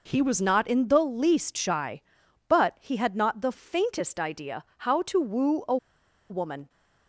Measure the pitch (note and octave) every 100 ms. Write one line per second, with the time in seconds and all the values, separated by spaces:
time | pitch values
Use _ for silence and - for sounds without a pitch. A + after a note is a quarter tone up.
0 | - B3 C4+ G3+ F#3+ G3 G#3+ A#3+ A#3 C#4+
1 | D#4 A#3 D#4 E4 - - - D#3+ C3+ -
2 | _ _ _ _ _ E4 A3 _ - A#3
3 | A#3 G3 A3 G#3 B3+ - - E4+ A4+ -
4 | - - D#3+ D3+ C#3 B2 - _ A#3+ D4
5 | - F#4+ B3+ A3+ C#4 D4+ - B3+ _ _
6 | _ _ _ F#3 E3 C#3 C#3 _ _ _